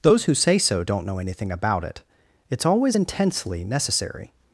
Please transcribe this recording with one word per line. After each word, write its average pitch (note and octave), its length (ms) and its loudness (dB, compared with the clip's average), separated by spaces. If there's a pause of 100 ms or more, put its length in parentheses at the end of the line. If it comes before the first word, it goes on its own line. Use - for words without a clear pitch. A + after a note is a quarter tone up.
"Those A3 240 6
who D#3 80 2
say F3 240 2
so F#2 260 0
don't F2+ 240 -2
know F#2+ 140 -6
anything F#2+ 320 -6
about F2+ 340 0
it. - 180 -12 (460)
It's - 160 -4
always A3+ 320 4
intensely F3+ 720 -2
necessary." - 680 -4 (200)